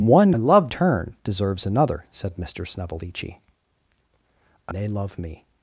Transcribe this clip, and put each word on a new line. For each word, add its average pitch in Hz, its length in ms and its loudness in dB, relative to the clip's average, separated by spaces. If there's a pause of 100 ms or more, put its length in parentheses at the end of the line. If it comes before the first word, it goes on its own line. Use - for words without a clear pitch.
'One 165 340 6
love 143 360 4
turn 143 520 0
deserves 98 440 -2
another,' 107 440 0
said - 280 -8
Mister 87 260 -10
Snevellicci. 85 800 -12 (1300)
'I 90 40 -8
they 98 140 -6
love 104 320 -6
me. 82 300 -12 (140)